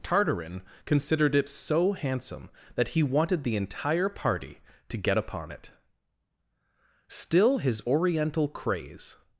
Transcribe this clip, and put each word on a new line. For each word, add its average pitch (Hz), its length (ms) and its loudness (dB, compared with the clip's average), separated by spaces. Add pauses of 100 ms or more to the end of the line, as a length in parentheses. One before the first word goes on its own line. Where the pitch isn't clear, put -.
Tartarin 95 600 0 (220)
considered 147 500 2
it 143 140 2
so 175 460 0
handsome 127 560 -4 (260)
that 123 140 2
he 160 140 2
wanted 147 400 2
the 113 120 0
entire 160 540 -2
party 90 500 -4 (300)
to 113 80 -4
get 101 200 2
upon 82 340 -6
it. - 200 -16 (1400)
Still 226 500 2
his 127 280 -2
Oriental 156 640 2
craze! 82 680 -6 (220)